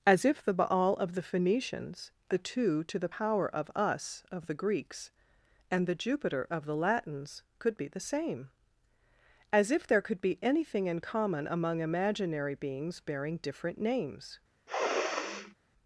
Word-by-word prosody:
As 195 0 +9
if 280 +3 +4
the 210 - +3
Baal 185 +1 +4
of 195 -3 -2
the 185 - -2
Phoenicians, 185 +1 -1 0.2
the 185 - +3
two 180 -6 +1
to 200 - -3
the 180 -2 -2
power 215 0 0
of 150 -1 -3
us 205 -1 0
of 180 -3 -8
the 155 - -3
Greeks, 200 +6 -3 0.6
and 180 0 +3
the 175 - +1
Jupiter 225 - -1
of 165 -3 -4
the 150 0 -2
Latins 155 -6 -1 0.2
could 230 -2 +1
be 145 - -5
the 190 +4 -9
same! 285 - -3 1.0
As 210 +6 +6
if 335 - +2
there 210 -5 +7
could 225 -5 -3
be 190 -2 +1
anything 245 - +2
in 170 -1 -1
common 190 -8 -1
among 165 -1 0
imaginary 165 -4 0
beings 145 +5 -6
bearing 155 +2 -4
different 165 +4 -5
names! 235 +4 -2
180 Hz, 155 wpm, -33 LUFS, 160-210 Hz, 1.0 s, As